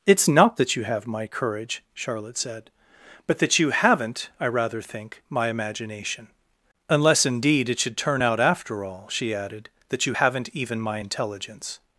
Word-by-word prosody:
"It's 195 -1 +7
not 170 +8 +7
that 130 - +2
you 120 - -4
have 105 -1 -4
my 110 -2 -6
courage," 110 +2 -5
Charlotte 115 -1 -7
said, 110 -1 -5 0.6
"but - - 0
that - - +5
you - - +3
haven't, 115 +1 +2
I - - 0
rather 115 -2 -2
think, 110 0 -13
my 115 -1 -1
imagination. 110 -1 -6 0.6
Unless 155 -1 +6
indeed 130 0 +2
it 120 -1 -2
should 125 -3 0
turn 140 -4 0
out 115 -2 +2
after 115 - +1
all," 95 +2 -12
she 115 -4 -2
added, 100 +1 -9 0.2
"that - - 0
you - - -2
haven't 130 -2 +1
even 120 -6 -4
my 105 -1 -4
intelligence. 100 -1 -7
115 Hz, 170 wpm, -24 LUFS, 110-125 Hz, 0.6 s, It's